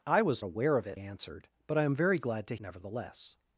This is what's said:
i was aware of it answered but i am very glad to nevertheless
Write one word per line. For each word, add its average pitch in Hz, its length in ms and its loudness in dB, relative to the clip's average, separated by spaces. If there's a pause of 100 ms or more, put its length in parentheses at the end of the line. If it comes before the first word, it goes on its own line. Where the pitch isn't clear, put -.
i 170 160 4
was 151 220 2
aware 117 340 2
of 104 100 0
it 98 100 -8
answered 98 560 -10 (180)
but 151 100 2
i 151 60 6
am 139 120 4
very 175 220 4
glad 113 300 -2
to 120 140 -4
nevertheless 98 760 -10 (200)